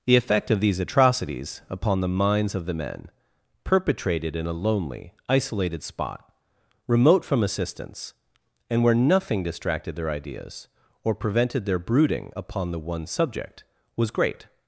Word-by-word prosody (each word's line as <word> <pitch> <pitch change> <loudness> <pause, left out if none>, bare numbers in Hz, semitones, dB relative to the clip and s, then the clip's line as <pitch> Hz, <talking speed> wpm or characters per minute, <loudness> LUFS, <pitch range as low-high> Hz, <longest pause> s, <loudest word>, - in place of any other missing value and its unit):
The 125 - +7
effect 115 -4 +2
of 110 -3 +3
these 100 -3 +2
atrocities 95 - +2
upon 95 0 -1
the 90 - 0
minds 100 +3 +1
of 90 -3 -4
the 90 - -3
men, 80 -2 -7 0.5
perpetrated 95 - 0
in 80 0 -3
a 85 - -3
lonely, 90 - -3 0.2
isolated 105 - 0
spot, - - -7 0.5
remote 135 +10 +6
from 130 -6 +1
assistance, 100 - -5 0.5
and 120 0 +2
where 120 -1 +6
nothing 125 - +3
distracted 85 -1 -4
their 80 -1 -3
ideas 75 -3 -8 0.4
or 110 - +1
prevented 115 +3 0
their 95 -3 0
brooding 125 - +1
upon 95 -5 -5
the 85 - -4
one 80 0 -6
subject, - - -3 0.3
was 115 -2 +1
great. - - -1
100 Hz, 145 wpm, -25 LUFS, 85-120 Hz, 0.5 s, The